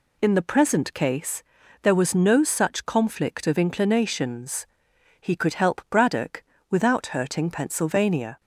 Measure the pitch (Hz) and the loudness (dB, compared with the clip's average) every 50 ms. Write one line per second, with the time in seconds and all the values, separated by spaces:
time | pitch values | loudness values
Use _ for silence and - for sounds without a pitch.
0 | _ _ _ _ - 214 202 185 175 - - 269 294 - - 170 131 - _ - | _ _ _ _ 0 2 2 2 0 2 2 2 4 4 2 0 0 -2 _ -2
1 | 156 135 127 147 - - - - _ _ _ _ _ - - _ - 202 196 180 | -2 0 0 -2 -6 -8 -10 -10 _ _ _ _ _ -20 -20 _ 2 2 4 4
2 | 185 - - 185 180 196 226 277 302 - - - 208 - - - - - - 226 | 2 2 2 2 4 6 6 4 4 2 2 0 0 0 -2 -8 -10 -2 0 0
3 | 226 214 - - 151 - _ - - 165 151 185 175 175 - - 202 202 220 233 | 0 0 -2 -4 -4 -4 _ -4 -2 0 0 2 0 0 0 0 0 2 2 0
4 | 226 - - - 147 123 120 120 123 135 - - - _ _ _ _ _ _ _ | 0 -2 -4 -4 -4 -6 -6 -10 -10 -10 -10 -10 -10 _ _ _ _ _ _ _
5 | _ _ _ _ - - 180 - - 160 - - 185 185 - - - _ - 208 | _ _ _ _ -4 -4 -2 0 0 -2 0 2 0 0 0 -4 -10 _ 0 2
6 | 240 247 - 117 123 - - - _ _ _ _ _ _ 190 185 208 240 247 - | 2 2 0 -4 -6 -6 -12 -18 _ _ _ _ _ _ 0 2 2 2 0 0
7 | - - - 135 127 135 - 160 156 170 - - 139 - - - 165 156 - 196 | -4 -6 -4 -4 -4 -4 -4 -4 -4 -4 -4 -6 -8 -6 -4 -4 -4 0 0 0
8 | 208 208 180 139 117 110 117 _ _ | 0 0 0 -2 -4 -8 -12 _ _